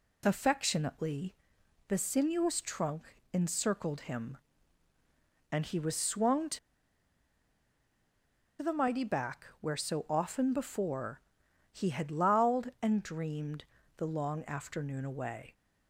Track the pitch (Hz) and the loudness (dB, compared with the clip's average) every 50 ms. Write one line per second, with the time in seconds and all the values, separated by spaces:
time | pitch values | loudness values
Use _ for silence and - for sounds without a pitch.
0 | _ _ _ _ - 202 190 - - 269 285 277 - - - 160 151 - - - | _ _ _ _ 2 2 2 4 2 2 2 4 0 0 0 0 0 -2 -4 -4
1 | 160 160 147 139 185 180 - _ _ _ _ _ _ _ _ _ _ - 196 185 | -4 -4 -2 -4 -4 -6 -8 _ _ _ _ _ _ _ _ _ _ -2 0 0
2 | - - - 262 277 311 339 349 339 339 - - - - - - 175 147 147 165 | 0 2 2 2 2 4 2 2 2 2 2 -2 -6 -6 -2 -2 -2 -2 -2 -6
3 | - - - _ _ _ - 180 175 165 - - - 220 202 - - 165 143 143 | -10 -16 -20 _ _ _ 0 2 2 2 0 2 2 2 2 2 0 -4 -4 -4
4 | - - 127 120 113 123 135 - _ _ _ _ _ _ _ _ _ _ _ _ | -6 -6 -4 -4 -4 -6 -10 -14 _ _ _ _ _ _ _ _ _ _ _ _
5 | _ _ _ _ _ _ _ _ _ _ - 156 156 - - 170 147 160 156 - | _ _ _ _ _ _ _ _ _ _ -2 -2 -2 0 -2 -2 0 0 -2 0
6 | - - - 202 220 233 262 302 320 302 - - _ _ _ _ _ _ _ _ | -2 -2 0 2 4 4 4 2 0 -4 -6 -10 _ _ _ _ _ _ _ _
7 | _ _ _ _ _ _ _ _ _ _ _ _ _ _ _ _ _ _ _ _ | _ _ _ _ _ _ _ _ _ _ _ _ _ _ _ _ _ _ _ _
8 | _ _ _ _ _ _ _ _ _ _ _ - 285 330 320 302 269 247 240 262 | _ _ _ _ _ _ _ _ _ _ _ -4 -4 -2 2 2 2 2 2 0
9 | 262 208 - 143 123 123 - - - - - _ - 156 147 143 - - 165 151 | -2 0 0 -2 -2 -4 -8 -10 -18 -20 -18 _ -4 -4 -2 -2 -2 -2 -2 -2
10 | - - 156 156 175 - - - 254 262 247 285 254 - - - 196 170 139 131 | 0 2 0 0 0 0 0 2 2 2 2 0 -2 -4 -2 -2 0 0 -2 -2
11 | 123 110 131 - _ _ _ _ _ _ _ _ _ _ _ - - 185 131 160 | -4 -6 -8 -10 _ _ _ _ _ _ _ _ _ _ _ 0 0 0 0 0
12 | 160 143 156 156 175 196 208 220 233 233 247 254 240 247 - _ - 220 214 208 | -4 -2 0 2 4 6 6 6 6 6 4 2 -2 -4 -6 _ 2 2 2 2
13 | - - 160 160 160 156 151 151 151 147 151 147 - _ _ _ _ _ _ - | 0 -2 -6 -4 -4 -4 -4 -4 -4 -4 -6 -8 -10 _ _ _ _ _ _ -4
14 | 165 156 160 156 143 143 151 156 160 - 147 139 - - - 165 147 139 135 135 | -4 -2 0 0 0 0 -2 -4 -6 -6 -8 -8 -8 -6 -6 -6 -4 -4 -4 -4
15 | 135 139 131 139 127 120 117 110 - - _ _ _ _ _ _ _ | -6 -6 -6 -4 -6 -6 -6 -8 -14 -18 _ _ _ _ _ _ _